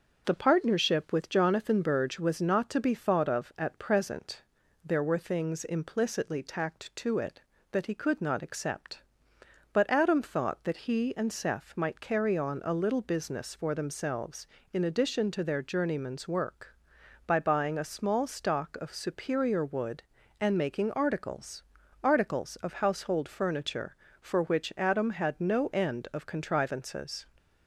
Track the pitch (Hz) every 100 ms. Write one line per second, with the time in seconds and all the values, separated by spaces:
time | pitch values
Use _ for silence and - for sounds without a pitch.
0 | _ _ - 175 262 349 247 180 - 160
1 | - 160 - 185 180 208 - 214 165 139
2 | 131 - 165 160 170 196 233 277 254 226
3 | - 180 151 120 - - 160 _ - 202
4 | 196 - - - _ _ _ _ 160 160
5 | 147 170 - 175 160 160 - 170 156 -
6 | 233 - - 151 - - 160 _ - -
7 | 233 214 104 - _ _ _ 196 185 208
8 | 302 311 156 123 156 - 160 104 - -
9 | _ _ _ _ - - _ 202 208 269
10 | 330 302 - 160 117 - 175 - - 226
11 | 240 - 220 - 165 101 - - 160 -
12 | - 220 214 175 139 143 - 170 196 254
13 | 220 170 - 127 - - 160 151 147 -
14 | 151 120 143 - - - _ 185 175 165
15 | 269 - 214 185 160 143 139 180 175 151
16 | 131 131 - 180 151 _ - _ _ -
17 | - - - 165 160 151 147 156 151 -
18 | 202 220 277 - 196 147 147 - 156 -
19 | - - - 262 262 190 147 139 117 120
20 | _ _ _ _ 208 190 143 - 208 -
21 | 285 214 - 127 - - _ _ _ -
22 | 254 294 202 135 - - 175 - 202 190
23 | - 175 143 - 190 151 - 117 - -
24 | - _ - 180 165 160 - - 185 202
25 | 220 180 160 - 175 226 285 196 175 120
26 | - 151 - 156 156 156 135 135 - -
27 | 69 - - _ _ _